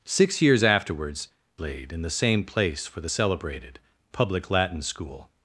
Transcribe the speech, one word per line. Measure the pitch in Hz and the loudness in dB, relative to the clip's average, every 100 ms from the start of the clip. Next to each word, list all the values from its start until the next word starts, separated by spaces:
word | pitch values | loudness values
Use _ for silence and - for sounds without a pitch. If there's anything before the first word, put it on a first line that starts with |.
Six | - - 190 - | -4 2 2 4
years | 151 123 | 4 6
afterwards | 110 104 - 78 76 73 - _ _ - | 6 4 0 -6 -6 -8 -14 _ _ -10
laid | 78 67 65 | -10 -8 -10
in | 82 | -8
the | 82 | -6
same | - 120 107 | 0 2 2
place | 92 - 95 73 - | 0 0 0 -2 -10
for | - | -10
the | 80 | -6
celebrated | - 104 90 80 71 69 - _ _ _ | 0 0 0 -4 -10 -14 -20 _ _ _
public | - 113 92 - | 0 0 0 0
Latin | 95 92 80 | 2 2 -2
School. | 73 - 73 62 - _ | -8 -8 -12 -12 -20 _